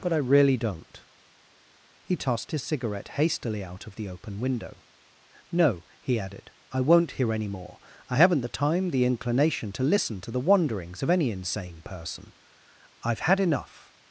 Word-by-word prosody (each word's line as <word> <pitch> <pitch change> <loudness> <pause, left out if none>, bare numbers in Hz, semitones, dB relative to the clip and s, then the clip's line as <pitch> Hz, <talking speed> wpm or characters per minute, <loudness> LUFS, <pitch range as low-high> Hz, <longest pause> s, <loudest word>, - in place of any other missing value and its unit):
But 180 -3 0
I - - +2
really 140 -1 +5
don't." 105 -8 -6 1.0
He 180 - -1
tossed 125 -5 -2
his 150 -4 -2
cigarette 115 -9 -4
hastily 125 -9 -1
out 90 +1 -11
of 110 - -14
the 105 -1 -6
open 100 +3 -10
window. 125 -1 -4 0.7
"No," 145 - +2
he 125 -3 0
added. 100 -1 -10 0.2
"I 130 - 0
won't 170 +5 +5
hear 125 -4 0
any 110 -1 -2
more. 95 -3 -10 0.3
I 125 - -2
haven't 170 0 +6
the 120 - -5
time 165 +8 0
the 130 -6 +2
inclination 125 0 +1
to 130 - -3
listen 135 - +2
to 105 - -9
the 125 - -1
wanderings 125 - +1
of 135 - 0
any 175 -7 +3
insane 90 -4 -5
person. 85 -1 -9 0.7
I've 115 -2 -1
had 190 +3 +4
enough!" 175 -6 -2
125 Hz, 170 wpm, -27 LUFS, 100-150 Hz, 1.0 s, haven't